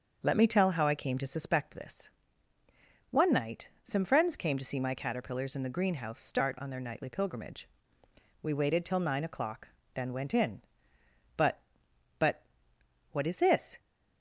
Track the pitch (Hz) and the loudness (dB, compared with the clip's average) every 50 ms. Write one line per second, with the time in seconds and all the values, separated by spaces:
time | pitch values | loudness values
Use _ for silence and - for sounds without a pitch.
0 | _ _ _ _ - 147 - - 226 226 - 220 190 190 175 165 156 147 147 - | _ _ _ _ -2 0 6 6 4 6 8 6 6 6 4 4 4 2 2 0
1 | - 139 127 131 135 - - 160 - - 170 151 - _ - - 73 - - - | 0 -2 -2 -2 -2 -2 -2 -4 0 2 0 0 0 _ -14 -14 -12 -12 -12 -12
2 | - - _ _ _ _ _ _ _ _ _ _ _ _ _ _ - _ _ _ | -12 -14 _ _ _ _ _ _ _ _ _ _ _ _ _ _ -20 _ _ _
3 | _ _ - 254 339 381 262 143 117 113 117 - - - _ _ _ - - 202 | _ _ 2 4 4 6 4 2 2 -2 -10 -12 -14 -18 _ _ _ -2 0 0
4 | 190 - 269 302 349 359 - - - 160 139 131 139 - - 135 131 131 131 - | 2 4 4 4 4 4 0 -2 -2 -2 0 0 -2 -4 -2 -2 -2 -2 -2 -4
5 | - 131 113 127 - - 123 127 135 131 - 139 131 127 123 175 190 190 175 131 | -4 -4 -6 -6 -6 -6 -4 -4 -4 -4 -4 -4 -4 -4 -2 -2 -2 -2 -2 -4
6 | 123 110 117 - - - - 247 135 135 - - 139 139 131 131 127 120 117 - | -6 -8 -8 -8 -10 -4 -2 0 0 0 -2 -6 -8 -8 -8 -8 -8 -8 -8 -8
7 | - 131 - - 196 185 147 117 87 - - - - _ _ _ _ _ _ _ | -10 -8 -4 -4 -4 -2 -4 -8 -10 -10 -12 -14 -16 _ _ _ _ _ _ _
8 | _ _ _ - _ _ _ _ - 156 147 139 143 143 151 175 170 - 190 185 | _ _ _ -20 _ _ _ _ -4 -2 0 2 2 2 2 0 0 0 -2 0
9 | 180 156 135 139 156 165 - - 123 110 110 - - - _ _ _ _ _ 131 | 0 0 0 -2 -4 -4 -4 -6 -6 -6 -6 -10 -16 -20 _ _ _ _ _ -6
10 | 123 127 123 131 139 143 - 240 202 120 98 - _ _ _ _ _ _ _ _ | -4 -4 -4 -4 -4 0 2 2 2 0 -2 -10 _ _ _ _ _ _ _ _
11 | _ _ _ _ _ _ _ - 156 135 - - _ _ _ _ _ _ _ _ | _ _ _ _ _ _ _ 2 2 2 2 -2 _ _ _ _ _ _ _ _
12 | _ _ _ _ 160 147 - - _ _ _ _ _ _ _ _ _ _ _ _ | _ _ _ _ 0 0 0 -2 _ _ _ _ _ _ _ _ _ _ _ _
13 | _ _ - 151 139 160 180 - 339 381 320 - - - - - _ _ _ _ | _ _ -4 -2 -2 -2 0 2 4 4 4 4 0 -8 -12 -12 _ _ _ _
14 | _ _ _ _ | _ _ _ _